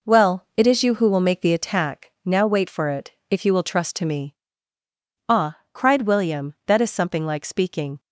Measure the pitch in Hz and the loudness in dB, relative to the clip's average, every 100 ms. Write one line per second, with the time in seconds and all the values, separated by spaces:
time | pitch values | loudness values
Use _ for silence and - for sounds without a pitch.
0 | - 226 196 185 _ - 226 247 247 220 | 4 4 4 0 _ 2 2 4 0 2
1 | 220 190 180 180 175 170 - 190 151 135 | 2 4 0 0 0 -2 -2 -4 -4 -8
2 | - _ 185 185 214 202 180 - 151 139 | -20 _ -2 0 2 0 -2 -4 -4 -4
3 | - _ _ 196 196 185 170 180 165 - | -10 _ _ -2 0 0 0 -4 -4 -6
4 | 160 147 139 _ _ _ _ _ _ _ | -4 -4 -8 _ _ _ _ _ _ _
5 | _ _ - 226 151 - _ - 262 277 | _ _ -2 0 0 -8 _ 0 2 2
6 | 208 208 175 147 143 - - 214 233 - | 2 0 0 -4 -6 -10 0 2 2 -2
7 | 175 165 156 151 - - 185 - 143 143 | -2 -2 -4 -6 -6 -4 -2 -4 -8 -10
8 | _ | _